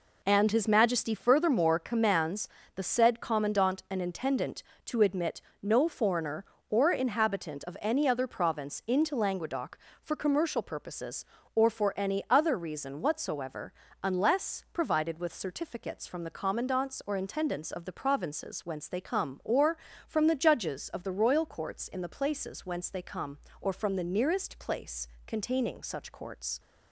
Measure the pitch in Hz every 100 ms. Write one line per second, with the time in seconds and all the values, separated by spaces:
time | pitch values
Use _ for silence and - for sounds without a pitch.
0 | _ _ - 202 208 220 208 208 226 240
1 | - 220 - 285 320 233 165 165 - 233
2 | 220 175 160 208 - - - - 185 -
3 | 233 233 - 220 214 202 190 190 _ 190
4 | 180 175 269 262 143 - - - - 233
5 | 202 185 170 - _ _ 202 226 320 -
6 | 208 170 156 156 - _ _ 214 302 -
7 | 254 202 220 196 - 143 - 170 214 262
8 | 294 247 254 - 170 156 139 - - 269
9 | 311 254 202 190 160 131 135 - - -
10 | - 302 - 285 330 165 - 151 - -
11 | 123 - - - _ - 226 - 202 -
12 | 196 196 - 262 320 208 165 151 135 143
13 | 247 320 - 147 131 104 123 _ - -
14 | 190 185 208 349 - - _ - 254 156
15 | 156 165 175 - 190 - 339 226 - -
16 | - 175 165 - 196 220 254 262 269 -
17 | - 196 196 - 311 151 160 175 175 -
18 | 269 277 170 - - - 175 151 - 180
19 | - 226 147 135 - 254 302 330 - -
20 | - 311 311 311 320 285 175 139 - 180
21 | 190 185 226 294 320 - 156 - - 185
22 | 175 - 277 294 - - - 175 - 185
23 | - 190 143 147 - - 196 185 202 190
24 | 175 190 277 381 - - - 147 - -
25 | - - - 220 202 254 226 131 - 156
26 | - - - - - - _ _ _